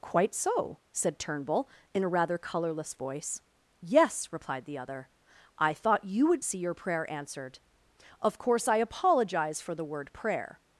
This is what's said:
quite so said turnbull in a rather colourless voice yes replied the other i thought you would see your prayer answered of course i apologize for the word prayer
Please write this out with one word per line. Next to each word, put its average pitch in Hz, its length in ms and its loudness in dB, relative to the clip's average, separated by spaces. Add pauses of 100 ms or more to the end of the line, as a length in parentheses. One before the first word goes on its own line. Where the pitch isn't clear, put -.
quite 185 320 2
so - 460 -2 (120)
said - 280 -2
turnbull 151 500 -2 (240)
in 196 100 2
a 185 40 0
rather 170 300 2
colourless 165 560 -4
voice 135 480 -8 (380)
yes 247 520 4
replied 135 340 -8
the 147 120 -8
other 131 320 -10 (480)
i 156 160 6
thought 214 300 2
you 208 240 2
would 330 160 4
see - 160 -6
your 175 160 -2
prayer 165 360 -4
answered 143 480 -10 (600)
of 214 180 0
course 240 300 0
i 220 80 4
apologize 220 840 2
for 170 140 -8
the 160 100 -6
word 147 280 -8
prayer - 480 -4 (180)